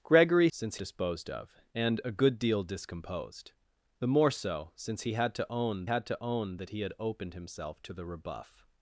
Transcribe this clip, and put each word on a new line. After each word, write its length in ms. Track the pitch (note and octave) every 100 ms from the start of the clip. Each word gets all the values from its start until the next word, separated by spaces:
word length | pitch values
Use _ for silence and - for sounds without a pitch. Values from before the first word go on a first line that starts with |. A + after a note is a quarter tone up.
Gregory 460 | - E3 E3+ F3 E3
since 260 | - A2+ -
disposed 520 | G2 - F2+ E2+ -
of 240 | B1+ - _ _
and 260 | A#2 A#2 A2+
a 80 | B2+
good 280 | G2+ C3+ A#2
deal 240 | A#2+ G#2
discomposed, 880 | F2 G2 - F2 - F2+ A1+ - - _ _ _ _ _
the 80 | B2
more 220 | C#3+ D3+
so 420 | - G2+ D#2+ D#2 -
since 260 | - A2
he 120 | A#2
had 200 | A2 A#2
to 120 | - -
own 360 | A#2+ A#2 G2
had 200 | F2+ A#2+
to 120 | - -
own 360 | A#2+ A#2+ G2+ F2+
that 140 | F#2
he 100 | G#2
had 120 | G2 -
opened 360 | A2 A2 F#2
himself 480 | F2+ F2 - D#2 D2+
to 100 | -
the 120 | F2
rebuff. 600 | E2+ E2+ E2 A#1+ - _ _ _